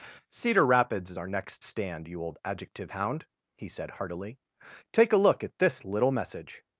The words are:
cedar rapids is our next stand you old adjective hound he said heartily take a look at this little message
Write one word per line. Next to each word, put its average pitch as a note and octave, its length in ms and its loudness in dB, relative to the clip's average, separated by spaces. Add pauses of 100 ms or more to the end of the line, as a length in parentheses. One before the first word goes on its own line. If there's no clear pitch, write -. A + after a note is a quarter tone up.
(300)
cedar G3+ 340 2
rapids A#2+ 460 4
is F2+ 80 -6
our F2 100 -6
next F#2+ 380 -6
stand F2 440 -6
you E2+ 140 -8
old E2 240 -6
adjective F#2+ 460 -8
hound A2 340 -4 (320)
he G2+ 100 -10
said E2+ 260 -8
heartily F#2+ 460 -8 (540)
take A3+ 220 4
a G3 100 4
look F3+ 180 4
at - 160 -8
this - 280 2
little A2 260 2
message F#2 500 -6 (180)